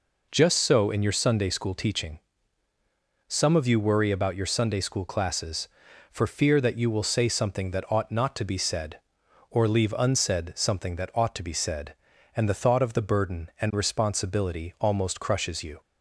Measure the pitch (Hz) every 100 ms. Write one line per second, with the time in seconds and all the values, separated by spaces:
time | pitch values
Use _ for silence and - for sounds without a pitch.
0 | _ _ _ - 170 - - 131 104 104
1 | 104 - 127 113 95 - 98 92 110 95
2 | 82 78 _ _ _ _ _ _ _ _
3 | _ _ _ - 151 165 123 113 104 104
4 | 107 95 98 92 95 - 117 101 - 101
5 | 92 - 92 - 82 80 - _ - -
6 | - - 113 - 147 147 120 113 120 107
7 | 101 - 120 - 107 95 92 92 - 110
8 | - 110 131 - 98 95 - 87 78 -
9 | _ _ _ _ _ 120 110 113 107 117
10 | 127 131 - 90 82 - - 95 92 87
11 | 92 117 113 - 87 78 - 76 73 -
12 | _ _ _ - 107 95 127 123 123 113
13 | 101 101 95 87 82 _ 110 104 98 -
14 | 107 98 95 104 92 82 85 _ 107 101
15 | 95 - - 98 - 85 80 80 _ _